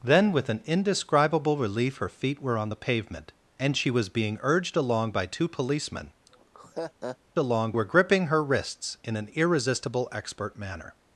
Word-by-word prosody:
Then 175 - +7
with - - 0
an 110 0 -3
indescribable 155 -4 +3
relief 120 +2 -1
her - - -4
feet 140 +3 -4
were 120 -4 -1
on 105 0 -3
the 105 - -6
pavement, 115 -2 -4 0.2
and 135 +2 0
she 135 - +2
was 120 -5 +1
being 110 +1 -2
urged 170 +6 +1
along 115 -6 +1
by 100 -2 -1
two 165 - -2
policemen, 145 -1 -4 1.2
along 115 -7 +1
were 115 -2 +1
gripping 185 - +5
her 155 0 +3
wrists 140 - -2
in 115 -2 -5
an 105 0 -7
irresistible 130 -6 +1
expert - - -7
manner. 95 -6 -11
130 Hz, 160 wpm, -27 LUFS, 115-155 Hz, 1.2 s, Then